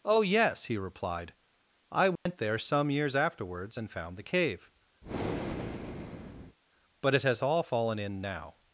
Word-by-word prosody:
"Oh, 215 +1 +6
yes," 215 +3 +4
he 115 -4 -3
replied, 85 -3 -6 0.6
"I 185 +2 +6
went 180 0 -3
there 110 -5 0
some 145 +5 +2
years 145 -1 +1
afterwards 110 - -1
and 110 -4 -7
found 85 0 -8
the 105 - -13
cave, 175 - 0 2.3
but 135 0 +3
it 140 - +6
has 125 -4 +3
all 155 +5 +3
fallen 115 -9 0
in 100 -1 -5
now." 95 -6 -7
125 Hz, 145 wpm, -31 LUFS, 100-165 Hz, 2.3 s, Oh